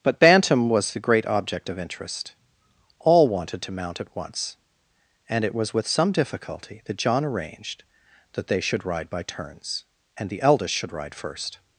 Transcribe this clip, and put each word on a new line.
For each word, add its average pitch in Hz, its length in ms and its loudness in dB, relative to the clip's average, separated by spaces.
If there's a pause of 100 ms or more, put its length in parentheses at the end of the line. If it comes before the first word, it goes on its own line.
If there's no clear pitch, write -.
But - 160 2
Bantam 160 500 8
was 110 240 2
the 113 60 -6
great 113 280 2
object 98 420 -4
of 92 80 -6
interest; - 560 -10 (640)
all 165 300 6
wanted 90 340 -4
to - 100 -10
mount 90 300 -8
at - 140 -10
once; - 420 -10 (720)
and 113 160 0
it 98 100 -2
was 110 200 -2
with 110 120 0
some 185 280 0
difficulty - 720 -6
that 104 100 -8
John 131 300 0
arranged 101 580 -8 (480)
that - 160 -8
they 95 140 0
should 101 240 -4
ride 82 240 -6
by 87 140 -6
turns, - 600 -12 (320)
and 98 140 -8
the 104 120 -6
eldest 127 320 4
should 87 200 -8
ride 73 200 -10
first. - 460 -12 (180)